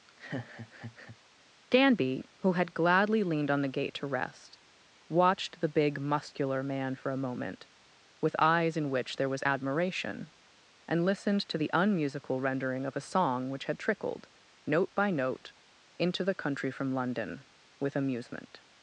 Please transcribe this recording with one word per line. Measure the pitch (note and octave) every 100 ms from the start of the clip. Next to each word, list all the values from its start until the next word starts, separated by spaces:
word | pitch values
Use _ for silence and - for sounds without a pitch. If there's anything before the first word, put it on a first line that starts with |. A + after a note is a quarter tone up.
| - - - C3 A#2+ - A2+ - A#2 - - - - _ - _ _
Danby, | B3 C#4 A3+ C3 C3 - -
who | F#3+
had | E3+ F3
gladly | - E3+ F3+ G#3 A3
leaned | F#3 D3+ C#3+
on | C#3+
the | C#3
gate | C3+ C#3
to | - C#3+
rest, | C3 - - - - - - - - -
watched | D#3+ F3+ F#3+ - -
the | D#3+
big, | D#3 D3 C#3+
muscular | C#3+ D3 - - C3+ C3+
man | C3+ C3+ C3+
for | C3 C#3
a | C3+
moment, | C3 B2 G2+ - - _ _ _ _ _
with | D#3 -
eyes | D#3 E3 E3 D#3+
in | C#3+
which | C3 A#2+ -
there | C3+
was | C3+
admiration, | C#3 C3+ C3+ C#3+ F3+ - - G2+ - _ - - _ _ -
and | E3 F3+
listened | G3+ - G3+
to | - D#3
the | D3+
unmusical | D#3+ G3+ F#3+ C#3+ C#3 - C3
rendering | C3 C3+ C3 B2+
of | C3+ -
a | -
song | F#3+ D#3+ B2 C3
which | C3+
had | - D3
trickled, | - G3+ - - - - - _ -
note | D3+ G3
by | - G3+
note, | D#3+ C3 - - - - _ _ -
into | F3 -
the | F#3
country | F#3+ D3+ C#3 C3+
from | - C3+
London, | C3 B2 A#2 F#2+ C3+ - - _ _
with | C#3 C#3+
amusement. | C3+ A#2+ - - - - - -